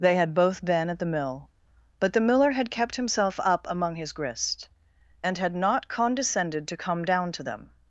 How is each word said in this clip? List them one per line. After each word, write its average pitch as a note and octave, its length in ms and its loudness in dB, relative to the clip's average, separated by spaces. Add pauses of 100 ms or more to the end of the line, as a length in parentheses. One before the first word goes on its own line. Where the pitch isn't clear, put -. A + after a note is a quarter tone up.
They F3+ 140 6
had E3 180 2
both F3+ 320 2
been E3+ 240 2
at F3 80 -4
the F3+ 80 -4
mill, C#3+ 440 -4 (500)
but F#3+ 140 2
the A3+ 80 4
miller C4 320 4
had B3+ 180 -2
kept A#3+ 240 -2
himself A3 480 0
up F3+ 260 2
among F3 280 -2
his D#3 160 -8
grist, - 540 -6 (540)
and F#3 160 -2
had F3+ 180 -2
not G3 320 0
condescended G3+ 840 -2
to F3 80 -6
come E3+ 280 -4
down F3+ 280 0
to D3 100 -10
them. A2 260 -8 (200)